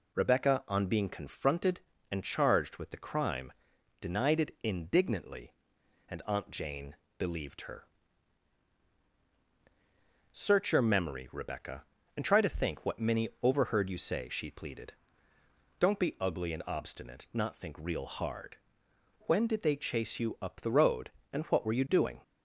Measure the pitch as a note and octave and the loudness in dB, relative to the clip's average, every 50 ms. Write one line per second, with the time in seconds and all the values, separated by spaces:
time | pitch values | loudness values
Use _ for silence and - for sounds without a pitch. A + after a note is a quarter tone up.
0 | _ _ _ - - - B2+ B2+ - C#3 C3+ B2+ - - G2+ G2 G2+ F#2 A2 G#2+ | _ _ _ 0 4 4 4 4 4 2 2 2 0 0 2 2 2 4 2 2
1 | G2+ F#2+ - - D2+ C#2 - - - C3+ D#3+ E3+ - F#3 F3 - _ _ _ _ | 2 0 -4 -8 -10 -10 -10 2 2 2 2 4 0 0 0 0 _ _ _ _
2 | _ _ G2+ G2 - - - - D3 C3 G#2 F2 D2 - - - D#2+ - - - | _ _ -6 -4 -4 -4 0 2 4 6 6 4 4 0 -8 -10 -8 -8 -8 -12
3 | - - - D3+ D3 G#2 C#2+ B1+ C2 C2 - _ _ _ _ _ _ _ _ _ | -10 -4 -2 0 0 0 -2 -2 -6 -10 -16 _ _ _ _ _ _ _ _ _
4 | - F2 F2 G2+ A#2+ C#3+ D#3+ D#3 D#3 - - _ - A2 F#2+ F2+ E2 F2 - F3 | -6 -2 -2 0 2 2 2 2 0 -2 -4 _ -4 -2 -2 -2 -2 2 2 2
5 | F#3+ F#3 A2 F2 - - C2+ B1+ A#1+ - _ _ _ _ _ _ _ _ _ _ | 4 2 -2 -4 -4 -8 -12 -12 -12 -16 _ _ _ _ _ _ _ _ _ _
6 | _ _ G2 E2+ - - G#2 G#2 - - E2 - E2 D2 C#2+ C#2+ C#2+ C#2+ - _ | _ _ -10 -8 -4 -2 -2 -2 -2 -4 -8 -6 -6 -6 -6 -8 -8 -10 -12 _
7 | _ _ _ _ F#2 F2 E2+ E2 D2 C2+ - - - - A1+ - - _ _ _ | _ _ _ _ -2 -2 -2 -4 -6 -8 -10 -12 -12 -12 -12 -12 -14 _ _ _
8 | _ _ _ _ _ _ _ _ _ _ _ _ _ _ _ _ _ _ _ _ | _ _ _ _ _ _ _ _ _ _ _ _ _ _ _ _ _ _ _ _
9 | _ _ _ _ _ _ _ _ _ _ _ _ _ _ _ _ _ _ _ _ | _ _ _ _ _ _ _ _ _ _ _ _ _ _ _ _ _ _ _ _
10 | _ _ _ _ _ _ _ - - - G3+ G3 - - - C#3+ A#2+ A2 G#2+ F#2+ | _ _ _ _ _ _ _ -6 4 4 4 4 4 4 2 4 6 6 4 4
11 | F2 D#2 C2+ C2 C2 - - C#2+ C2+ - C2+ C2+ - - C2+ C2 - _ _ _ | 2 0 -4 -6 -8 -8 -8 -8 -6 -6 -8 -8 -8 -10 -10 -10 -12 _ _ _
12 | _ _ _ - - - G3 G#3+ G#3 E3+ - - C3+ F#2+ D2+ - - G2 - - | _ _ _ -6 0 4 4 4 4 2 0 0 -2 -2 -2 -2 -4 -4 -2 0
13 | A2+ A2+ A2+ A2+ A2+ G#2 - _ - B2+ C3 C#3 B2 - - G#2 G2 F#2 F#2 E2+ | 0 2 2 2 0 -2 -4 _ 2 2 4 4 0 2 2 0 0 0 -2 -4
14 | - - F2+ C#2+ B1+ C2 - - - D2+ _ - E2 D2 C2 A#1+ B1 - - _ | -2 -2 -2 -4 -4 -6 -8 -6 -8 -8 _ -10 -10 -10 -10 -10 -14 -16 -18 _
15 | _ _ _ _ _ _ _ _ _ _ _ _ _ _ _ _ F3+ F#3+ G#3 - | _ _ _ _ _ _ _ _ _ _ _ _ _ _ _ _ 2 2 2 2
16 | G3+ E3 - _ F#2+ F#2+ E2 E2+ F2 E2+ E2 E2 - - E2+ D#2 D2+ - - - | -2 -2 -2 _ -2 -2 0 -2 -4 -4 -4 -4 -4 -4 -6 -6 -6 -8 -10 -10
17 | - A#1+ B1 - - _ - A2+ G#2+ G#2+ - - - E2 D2 - D#2 E2+ E2 D2 | -10 -12 -14 -16 -16 _ -2 -2 -2 -2 -4 -8 -10 -10 -10 -6 -4 -2 -2 -2
18 | C2+ - - - F2 D2 B1 - - - - _ _ _ _ _ _ _ _ _ | -4 -6 -6 -4 -4 -4 -4 -6 -12 -14 -18 _ _ _ _ _ _ _ _ _
19 | _ _ _ _ - - D#3+ G3+ A#3 A3+ A3+ G#3+ - D#3 D3 C3+ - - - A#2 | _ _ _ _ 0 0 2 2 2 0 -2 0 2 0 0 0 -2 -2 -2 -2
20 | A2+ - - - A#2 A2+ - _ G2 F#2 _ - - A#2 A2+ C#3+ D#3 G#2+ C2 B1+ | -2 -2 -2 0 -2 -2 -2 _ -8 -8 _ -4 -4 2 4 6 6 6 4 0
21 | C2 - _ - _ _ - D3 D#3+ - - - - A2 A#2 B2 C3+ C3+ F#3 F3+ | -6 -12 _ -20 _ _ -6 -6 0 2 2 2 2 2 0 0 2 2 4 2
22 | - - A#1+ - - _ _ _ | 2 2 -4 -10 -18 _ _ _